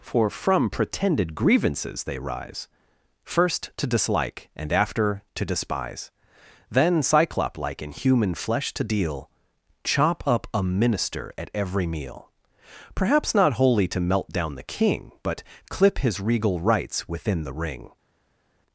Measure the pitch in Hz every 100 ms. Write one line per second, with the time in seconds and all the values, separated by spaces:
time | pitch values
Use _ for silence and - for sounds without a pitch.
0 | - 120 107 - - 185 117 - 110 -
1 | 196 135 82 78 135 240 120 71 - 50
2 | - 67 67 62 - - - _ _ _
3 | _ _ - - 180 - - - 131 117
4 | - 98 62 - - - 76 87 104 -
5 | 104 101 _ - 90 90 - 69 60 50
6 | - _ _ _ - - _ 117 165 170
7 | 135 151 165 - 71 - 71 71 76 -
8 | 131 127 101 85 - 117 - - 107 107
9 | 82 69 - _ _ _ _ _ - -
10 | 151 175 - 117 - 104 92 92 120 104
11 | - 73 58 - 82 104 95 95 87 80
12 | 65 - - _ _ _ - - - -
13 | 190 294 - 208 165 113 131 113 92 95
14 | 87 95 - - 80 67 - - 220 -
15 | - - 95 85 - - - - 196 196
16 | 127 101 101 117 104 87 90 107 69 -
17 | - 82 - 87 71 69 82 64 53 _
18 | _ _ _ _ _ _ _